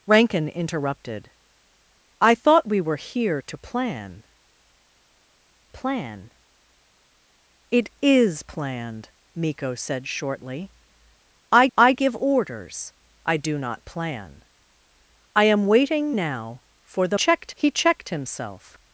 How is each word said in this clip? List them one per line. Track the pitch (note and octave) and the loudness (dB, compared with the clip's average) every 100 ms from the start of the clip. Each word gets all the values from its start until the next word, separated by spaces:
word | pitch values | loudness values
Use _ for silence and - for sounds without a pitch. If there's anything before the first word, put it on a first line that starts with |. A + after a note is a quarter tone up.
| - | 6
Rankin | G#3+ A#3 F3+ D3+ | 4 6 0 -4
interrupted. | E3+ E3 D#3+ C#3 C#3 - G#2+ - _ _ _ _ _ _ _ _ _ | -4 -6 -4 -4 -6 -10 -12 -12 _ _ _ _ _ _ _ _ _
"I | A3 | 4
thought | A#3 D4+ D#4+ A3+ | 4 4 4 4
we | G3+ | -2
were | D#3 | -2
here | D3+ - B3 A3 D3 | -4 -6 -4 -2 -4
to | - - | -6 -16
plan | - A#3+ B3+ B2+ G2 F2+ _ _ _ _ _ _ _ _ _ _ _ _ _ _ _ | -8 -6 -6 -6 -10 -16 _ _ _ _ _ _ _ _ _ _ _ _ _ _ _
plan" | - C4 C4+ B2+ G#2 G#2 _ _ _ _ _ _ _ _ _ _ _ _ _ _ | -8 -6 -4 -6 -12 -16 _ _ _ _ _ _ _ _ _ _ _ _ _ _
"It | A#3+ G#3+ _ | 0 0 _
is | C#4+ C4 A3+ D3+ | 4 6 4 0
planned," | - - C#3 B2+ A#2 A2 - _ _ | -12 -8 -6 -6 -8 -10 -14 _ _
Miko | - E3 C#3+ C3+ | -6 -6 -4 -6
said | B2 - C3+ C3 | -6 -6 -6 -6
shortly. | - C#3 C3+ C3 C3+ F#3+ _ _ _ _ _ _ _ _ | -8 -6 -8 -10 -12 -12 _ _ _ _ _ _ _ _
"I | A#3 C4 - | 4 4 6
I | A#3+ | 4
give | B3+ C4+ | 4 -2
orders, | A#3 C#4 C4+ F#3+ A2+ F2 - - _ _ _ | 0 0 0 0 -8 -12 -14 -16 _ _ _
I | - | -2
do | D#3+ D#3 D3 | -2 -2 -4
not | B2+ A2+ | -4 -8
plan. | - E3+ E3 B2 F#2 C#2 _ _ _ _ _ _ _ _ _ | -10 -8 -8 -8 -12 -20 _ _ _ _ _ _ _ _ _
I | G#3+ | 2
am | G#3+ G#3 G3 | 4 4 4
waiting | A3 C#4 D4+ D4 | 4 4 0 -2
now | A#3 D#3+ B2 A2+ A#2+ _ _ | -2 -2 -4 -8 -14 _ _
for | _ - F#3 | _ -4 0
the | |
checked" | G3+ - E4 - - | 0 2 0 -2 -2
He | D4 | -2
checked | - E4 E4 - | 2 0 0 -6
himself. | D#3 C3 - A2+ F#2+ - - _ | -8 -8 -10 -10 -12 -20 -20 _